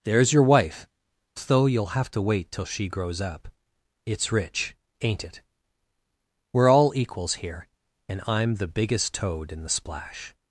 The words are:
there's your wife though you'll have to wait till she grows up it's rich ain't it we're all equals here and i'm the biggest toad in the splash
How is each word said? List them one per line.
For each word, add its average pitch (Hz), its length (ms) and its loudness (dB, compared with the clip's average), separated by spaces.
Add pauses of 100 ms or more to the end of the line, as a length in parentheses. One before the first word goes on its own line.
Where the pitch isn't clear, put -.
there's 120 300 4
your 147 80 8
wife 127 460 4 (600)
though 135 200 4
you'll 113 300 -2
have 131 120 -2
to 107 120 -2
wait 98 300 0
till 92 140 -6
she - 220 -6
grows 87 340 -4
up - 260 -8 (560)
it's - 280 -4
rich - 440 -2 (260)
ain't 110 220 -2
it - 180 -14 (1080)
we're 127 180 6
all 139 260 6
equals 92 400 -4
here 87 320 -10 (420)
and 98 160 -6
i'm 113 300 0
the 98 120 -4
biggest 107 460 -2
toad 80 380 -4
in 80 100 -10
the 80 80 -10
splash - 640 -8 (160)